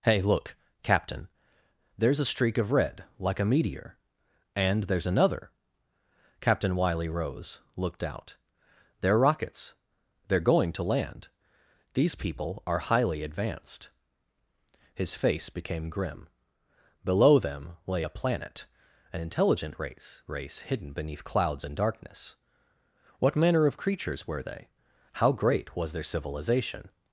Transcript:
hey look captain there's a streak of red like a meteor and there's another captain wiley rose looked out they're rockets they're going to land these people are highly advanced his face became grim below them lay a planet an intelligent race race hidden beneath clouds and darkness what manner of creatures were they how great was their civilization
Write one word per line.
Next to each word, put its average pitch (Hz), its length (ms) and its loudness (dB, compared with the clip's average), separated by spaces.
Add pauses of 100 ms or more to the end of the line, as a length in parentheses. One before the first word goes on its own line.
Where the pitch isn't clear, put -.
hey 107 200 4
look 101 340 2 (240)
captain - 460 0 (680)
there's 131 240 2
a 143 60 2
streak 117 320 2
of 107 140 0
red 113 320 2 (160)
like 92 200 0
a 101 60 4
meteor 123 540 0 (560)
and 98 300 2
there's 90 200 0
another 104 460 2 (880)
captain 101 360 2
wiley 85 320 0
rose 78 540 -6 (140)
looked 90 280 -4
out - 320 -8 (680)
they're 101 180 4
rockets - 560 0 (520)
they're 95 120 2
going 101 340 4
to - 100 -4
land 98 440 -2 (680)
these 151 220 0
people - 500 -6
are 85 140 0
highly 95 420 2
advanced 85 680 -6 (1040)
his 92 180 -2
face 85 360 0
became 82 420 -6
grim 82 360 -6 (800)
below 110 320 6
them 76 480 -4
lay 92 180 -2
a 76 80 -4
planet - 580 -6 (460)
an 82 80 -6
intelligent 85 640 0
race - 460 -10
race 71 340 -8
hidden 101 320 -6
beneath 78 320 -8
clouds 80 400 0
and 73 140 -8
darkness - 600 -6 (840)
what 135 160 2
manner 160 320 4
of 135 100 0
creatures - 480 -4
were 73 160 -6
they - 280 -12 (420)
how 127 200 4
great 107 440 0
was 82 160 -4
their 80 180 -4
civilization 78 800 -2 (240)